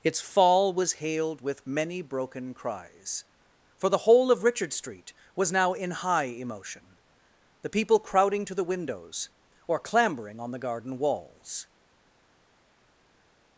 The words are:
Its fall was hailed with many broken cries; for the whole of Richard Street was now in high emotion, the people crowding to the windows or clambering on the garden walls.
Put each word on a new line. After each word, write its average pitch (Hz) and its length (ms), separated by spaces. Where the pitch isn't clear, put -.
Its 160 160
fall 190 540
was 180 200
hailed 156 480
with 135 260
many 156 340
broken 131 540
cries; 95 720
for 190 100
the 185 140
whole 254 300
of 190 120
Richard 220 300
Street - 400
was 185 160
now 185 220
in 180 180
high 175 320
emotion, 120 720
the - 80
people 214 300
crowding 202 460
to 196 100
the 190 80
windows 135 640
or 160 120
clambering 123 600
on 120 100
the 123 80
garden 123 400
walls. 123 680